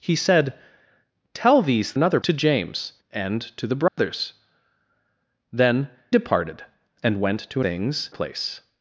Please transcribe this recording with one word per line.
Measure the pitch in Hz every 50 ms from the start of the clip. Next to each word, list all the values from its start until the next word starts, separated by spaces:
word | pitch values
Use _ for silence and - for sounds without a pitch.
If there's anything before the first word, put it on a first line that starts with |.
He | - - 170
said, | 156 - - 180 165 143 131 - _ - - _ _ _ _ _ _ _ _ _ _ _ _ _
"Tell | - - 233 285 277
these | 190 139 123 110 101 - -
another | 135 156 185 175 127 -
to | -
James, | 165 139 151 151 147 117 85 85 - - - - _ _ _ _
and | - 110 95 95 104 117 - - _
to | - -
the | 110 123
brothers." | 139 156 180 _ - 113 85 - - - - _ _ _ _ _ _ _ _ _ _ _ _ _ _ _ _ _ _ _ _ _ _ _ _
Then | - 120 123 123 120 131 139 - - _ _ _
departed, | 240 233 233 - - 90 82 78 73 - - _ _ _ _ _ _ _ -
and | 117 104 98
went | 101 98 101 107 - _
to | - 131
things | 131 90 87 87 98 131 147 - - -
place. | - - 80 67 - - - - - - _ _ _ _